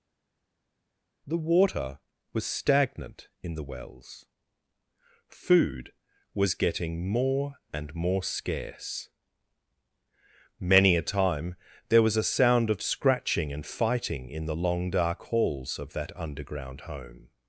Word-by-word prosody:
The 165 +4 -1
water 165 - +2 0.3
was - - -1
stagnant 140 -2 0
in 85 -2 -6
the 80 - -6
wells. 65 -2 -12 1.0
Food 70 - +2 0.4
was 100 -2 +2
getting 85 +2 -2
more 135 +5 0 0.2
and 75 +1 -7
more 90 +3 0
scarce. - - -5 1.5
Many 95 0 +7
a 85 - 0
time 90 -2 -1 0.3
there 115 0 +7
was 110 0 +2
a 110 - +2
sound 120 -3 +4
of 105 -3 0
scratching 125 - +1
and 75 +1 -7
fighting 110 - -2
in 80 +3 -6
the 80 -1 -3
long 90 +2 -1
dark 85 -1 0
halls 75 - -1
of - - -9
that 75 +6 -5
underground 75 -4 -8
home. 65 -7 -12
90 Hz, 115 wpm, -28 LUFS, 75-115 Hz, 1.5 s, Many